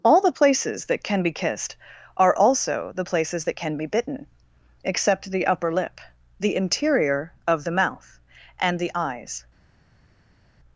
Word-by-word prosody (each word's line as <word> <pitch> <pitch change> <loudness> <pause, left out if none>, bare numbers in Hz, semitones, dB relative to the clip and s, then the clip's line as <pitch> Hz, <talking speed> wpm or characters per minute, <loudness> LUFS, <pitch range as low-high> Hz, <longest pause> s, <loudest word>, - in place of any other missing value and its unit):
All 305 +10 +8
the 375 -2 +3
places 280 -4 +2
that - - -1
can 200 -2 0
be 170 -2 +1
kissed, 160 - -4 0.4
are 185 -1 +6
also 245 +7 +3
the 185 - -3
places 170 -1 -2
that - - -3
can 155 -2 -4
be 155 - -5
bitten, 240 - -3 0.6
except 195 0 +1
the 190 -1 -1
upper 170 -2 +1
lip, 185 0 -3 0.4
the 205 0 0
interior 180 - +1
of 165 -3 +1
the 170 - -3
mouth, 190 - -1 0.4
and 175 -1 +1
the 175 -1 -3
eyes. 125 - -5
185 Hz, 150 wpm, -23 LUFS, 165-215 Hz, 0.6 s, All